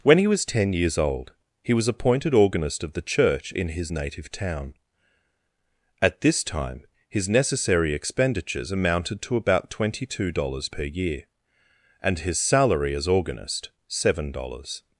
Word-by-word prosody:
When 150 +3 +10
he 190 - +5
was 205 -3 +3
ten 100 -4 +1
years 85 -3 +1
old 65 -1 -1 0.3
he 120 - +1
was 115 0 +2
appointed 125 +6 +1
organist 85 -7 +4
of - - -7
the - - -6
Church - - +2
in 95 -3 -3
his 85 +1 -6
native 75 -4 -7
town. 75 -8 -6 1.3
At - - +3
this - - +4
time 65 +2 -6 0.2
his 100 -3 -2
necessary 115 - +3
expenditures 130 - -1
amounted 95 +1 0
to 125 - -1
about 115 - +2
twenty 110 +4 -3
two 95 -5 -2
dollars 65 -5 -3
per - - -6
year, 90 +5 -4 0.8
and 95 -3 0
his 85 0 -2
salary 120 - +4
as 70 +4 -3
organist 90 -2 -1 0.2
seven 70 -2 0
dollars. 65 - -9
90 Hz, 150 wpm, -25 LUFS, 75-120 Hz, 1.3 s, When